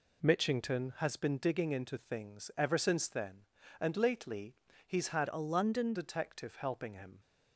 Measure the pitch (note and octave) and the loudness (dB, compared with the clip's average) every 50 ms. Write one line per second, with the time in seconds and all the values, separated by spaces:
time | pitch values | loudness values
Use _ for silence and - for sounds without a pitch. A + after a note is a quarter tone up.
0 | _ _ _ _ - D3 E3+ - - - C#3 B2 - - C3+ B2 B2+ C3 - - | _ _ _ _ 6 6 6 6 4 2 2 0 0 0 0 0 0 -4 -4 -2
1 | E3 D3 - - - D3 C#3+ C3 - E3+ D#3 F3+ E3+ D#3 C#3+ C3 B2+ - C#3 B2 | -2 -2 0 0 0 0 0 2 2 2 2 2 0 0 0 -2 -2 -4 -6 -8
2 | - - B2 A2+ G#2+ G#2 G#2 G#2 - - - - D3 C#3+ E3 D#3 - G3 F3 D#3 | -6 -6 -6 -6 -6 -10 -12 -14 -14 -10 0 0 2 2 4 2 4 2 2 2
3 | - - - B2 G#2 F#2+ F#2 G2 - _ _ _ - - - - - D#3+ D3+ G3+ | 0 -2 -2 -4 -4 -4 -8 -16 -20 _ _ _ -20 -20 -6 -2 -2 0 2 4
4 | A3+ B3 B3 A#3 - C#3+ A2+ G2+ G2+ A2 - _ _ _ - - - _ - F3+ | 2 2 2 0 -6 -6 -6 -6 -6 -10 -14 _ _ _ -20 -20 -8 _ 0 0
5 | - - - D#3+ C#3+ - - D#3+ D#3 D3+ D#3+ F3 G3+ A3 A3 B3 A#3+ A#3 A3+ F3+ | 0 2 0 0 0 0 0 -4 -2 2 2 2 2 4 2 2 0 0 0 -2
6 | E3 - - E3+ - - - - - A2+ - - - C3+ B2 - B2 A2 G2+ F#2+ | -4 -4 -4 -4 -4 -4 -6 -10 -10 -10 -8 -4 -4 -4 -2 -2 -6 -10 -8 -12
7 | G2 F#2+ F#2+ G2 _ _ _ _ _ _ _ | -14 -14 -16 -20 _ _ _ _ _ _ _